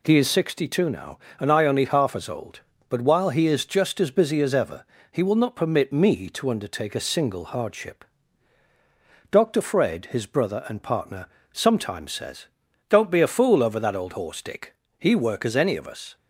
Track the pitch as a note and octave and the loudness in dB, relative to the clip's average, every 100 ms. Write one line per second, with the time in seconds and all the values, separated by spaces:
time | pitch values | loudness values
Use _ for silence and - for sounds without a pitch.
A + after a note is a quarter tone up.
0 | - D#3 C3 F#3+ - - D#3 - E3+ E2 | 4 4 4 0 -2 -6 -4 -2 -2 -4
1 | C#2 - - - C#3+ D3+ D3+ C3+ C3 C#3+ | -10 -18 -20 -4 2 4 4 2 2 2
2 | C3+ - - D2 - - _ _ _ B2 | 0 -2 -8 -12 -12 -20 _ _ _ -2
3 | B2 E3 F#3+ C3+ D#3+ C#3+ - G3 F#3 - | 2 2 2 2 2 0 0 -2 -2 0
4 | E3 F#3+ D3+ D3+ C#3 C3+ G#2+ C#2+ - _ | 0 2 2 2 2 0 -2 -8 -18 _
5 | _ - F#3 A3 B3 - D#3+ D#3+ C3 C#3+ | _ -2 0 2 0 -2 0 2 2 2
6 | G3+ F2+ F#2 - C3+ A2 G2+ - G#2 A2+ | 2 2 -4 -6 -4 -4 -6 -8 -6 -6
7 | - - C3+ F#2 E2 B2 A2 - - - | -4 -2 -2 -4 -8 -6 -6 -10 -16 -18
8 | - _ _ _ _ _ _ _ _ _ | -20 _ _ _ _ _ _ _ _ _
9 | _ _ _ G3 A3+ A3+ - G3 A2 E2 | _ _ _ 4 4 -2 0 0 0 -2
10 | - B2 G2+ C#3+ G#2+ G#2 - G#2 - A2+ | -6 -6 -2 -2 0 -4 -8 -10 -4 -4
11 | - F#2+ - _ _ - A3+ A3 - F2+ | -4 -14 -14 _ _ 0 2 2 -2 -10
12 | - - - - - _ _ _ _ - | -10 -10 -10 -14 -20 _ _ _ _ 2
13 | G#3+ E3+ D3 - B3+ F3+ A#2 G#2+ G#2+ G2 | 4 2 2 4 4 4 4 0 -2 -2
14 | F2+ G2+ D#2+ - - - - _ _ _ | -6 -8 -10 -10 -12 -12 -16 _ _ _
15 | F3+ A3+ A#2 G2+ A#2+ A#2+ F#3 F2+ C#2 - | 0 2 0 -2 -2 0 0 -2 -6 -14
16 | - - | -18 -20